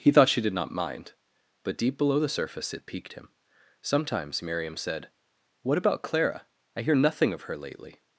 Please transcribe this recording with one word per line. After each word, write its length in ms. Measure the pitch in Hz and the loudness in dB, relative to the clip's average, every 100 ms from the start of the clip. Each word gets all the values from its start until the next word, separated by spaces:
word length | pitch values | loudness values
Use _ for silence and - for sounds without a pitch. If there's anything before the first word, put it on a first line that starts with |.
He 100 | 143 | 8
thought 180 | 143 135 | 8 6
she 120 | - | 4
did 140 | 107 | 0
not 160 | 92 82 | -2 -4
mind. 400 | 90 82 62 - _ _ _ _ _ | -4 -4 -6 -12 _ _ _ _ _
But 140 | 98 92 | -8 0
deep 180 | 120 | -2
below 240 | 139 143 143 | 2 2 2
the 80 | 151 | 0
surface 460 | - 80 - - | -2 -4 -6 -8
it 140 | - - | -10 -10
piqued 260 | 92 - | -12 -10
him. 140 | - - _ _ _ _ _ | -16 -18 _ _ _ _ _
Sometimes 600 | - 143 151 101 73 - | -2 -2 0 -4 -4 -8
Miriam 360 | 85 85 80 80 | -4 -4 -4 -6
said: 320 | - 78 - _ _ _ _ _ | -6 -6 -10 _ _ _ _ _
"What 160 | 127 156 | -2 0
about 240 | 202 - | 2 -2
Clara? 440 | - 160 151 - - _ _ | -2 0 0 -2 -16 _ _
I 100 | - | -6
hear 120 | 117 143 | 2 4
nothing 380 | 147 - 127 | 4 2 0
of 80 | 82 | 0
her 160 | - 78 | -8 -8
lately." 420 | 71 67 76 - _ | -8 -12 -16 -18 _